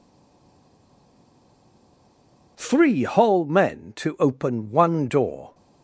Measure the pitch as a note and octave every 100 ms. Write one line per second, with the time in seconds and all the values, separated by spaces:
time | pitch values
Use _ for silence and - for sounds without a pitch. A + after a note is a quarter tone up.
0 | _ _ _ _ _ _ _ _ _ _
1 | _ _ _ _ _ _ _ _ _ _
2 | _ _ _ _ _ - - C4+ E4 E3
3 | A2 - A3+ F#3+ D3+ F3 D3 D2+ E2 -
4 | - - D3+ C3 C#3+ A#2+ G#2+ B2+ E3+ E3
5 | C3 C#3+ G#2 C#2 C#2 _ _ _